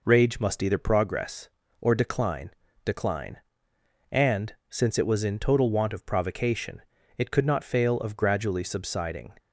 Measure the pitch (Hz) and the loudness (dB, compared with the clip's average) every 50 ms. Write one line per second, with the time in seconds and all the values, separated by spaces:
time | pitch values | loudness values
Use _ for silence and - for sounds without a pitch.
0 | _ 113 120 120 123 123 - - 107 98 - - 95 98 101 92 _ - 110 104 | _ 6 6 6 6 4 2 -2 -2 -2 -2 0 0 0 0 0 _ 2 4 4
1 | 107 92 - 58 50 - - - - _ _ _ _ _ _ _ - 120 117 107 | 4 2 -2 -6 -6 -6 -10 -16 -18 _ _ _ _ _ _ _ 2 2 2 2
2 | 104 - - - 120 98 80 67 71 - - _ _ _ _ _ _ - 104 - | 2 -2 0 -2 -2 -2 -2 -4 -8 -12 -14 _ _ _ _ _ _ -4 -4 -2
3 | - 104 82 71 60 50 58 - _ _ _ _ _ _ _ _ _ _ _ _ | -2 -2 -2 -4 -6 -10 -12 -14 _ _ _ _ _ _ _ _ _ _ _ _
4 | _ _ - 131 143 135 110 98 107 107 - _ _ _ - - 123 113 - - | _ _ 0 2 2 2 2 0 -4 -6 -10 _ _ _ -2 0 0 0 2 0
5 | 76 98 110 104 107 104 101 107 - - 135 139 131 117 107 107 110 104 110 98 | 0 2 0 0 0 -2 -4 -2 0 2 2 4 2 2 2 0 0 -2 -4 -8
6 | _ - 107 92 87 92 - - - 120 113 - - - - - - _ _ _ | _ -2 -2 -2 -2 -2 -4 -2 -2 -2 -2 -2 -6 -10 -12 -16 -20 _ _ _
7 | _ _ _ - 120 - - 143 135 147 147 143 - - - 123 120 120 120 - | _ _ _ -6 -6 0 0 0 2 2 0 0 -2 -2 0 2 2 2 0 0
8 | - 107 107 - 107 101 101 101 110 107 92 90 90 - - 98 95 - - 98 | -4 -6 -2 0 2 2 2 2 0 -2 -2 -2 -4 -4 -6 -6 -6 -4 -4 -4
9 | 85 82 80 71 58 - - - _ _ | -4 -4 -6 -8 -12 -14 -20 -20 _ _